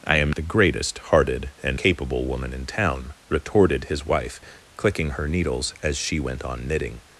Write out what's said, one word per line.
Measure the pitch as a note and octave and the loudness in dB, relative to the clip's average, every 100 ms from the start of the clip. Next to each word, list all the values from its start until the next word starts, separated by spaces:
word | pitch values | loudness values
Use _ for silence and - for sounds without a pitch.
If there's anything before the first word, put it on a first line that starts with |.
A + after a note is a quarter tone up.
"I | - D2+ | 2 2
am | D2 D2 | 2 0
the | |
greatest | D#2+ A2 F#2 - - - | 0 4 4 2 -6 -8
hearted | - D#2 C2+ B1+ C2 - | 4 4 4 0 -6 -6
and | C2 C2 | -4 2
capable | F#2+ F2 C2+ B1+ C2 | 2 2 -2 -2 -2
woman | B1+ B1+ | -4 -6
in | C2 B1+ | -8 -6
town," | - F#2+ C2 B1+ - - | -2 -2 -2 -8 -16 -4
retorted | D#2+ - G#2+ F#2 C2+ | -4 2 6 6 4
his | - D2 | -2 -6
wife, | - D#2+ A#1+ - - - - - | 0 -2 -2 -12 -18 -20 -20 -2
clicking | G#2+ - D#2 | 0 0 -4
her | C2+ D2+ | -2 -2
needles | F2 D#2 B1+ - - | 0 0 -2 -4 -4
as | D#2 C#2+ | -4 -2
she | - D#2 | -2 -2
went | B1+ B1+ | -4 -6
on | B1+ A#1+ B1+ | -6 -6 -2
knitting. | D2+ A#1 A#1 - | -2 -4 -10 -18